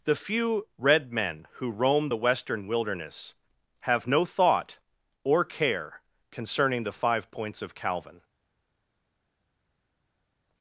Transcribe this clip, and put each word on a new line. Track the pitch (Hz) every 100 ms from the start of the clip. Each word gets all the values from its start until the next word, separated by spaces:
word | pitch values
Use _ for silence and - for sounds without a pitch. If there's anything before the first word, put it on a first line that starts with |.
The | -
few | 147 - 226 233 220 - -
red | 127 156 131
men | 117 95 78 82 -
who | 127
roam | 104 131 147 151
the | 113
Western | 120 127 - 113 98
wilderness | 117 107 92 78 - - _ _ _ _ _
have | - 120 120
no | 143
thought | 175 - 180 98 - - _ _ _ _
or | 135 160
care | 170 - 147 95 76 - _ _ _
concerning | - 113 - 135 123
the | 104
five | - 120 113 -
points | - 107 101
of | 95 -
Calvin. | 101 90 80 82 _ _ _ _ _ _ _ _ _ _ _ _ _ _ _ _ _ _ _ _ _ _ _ _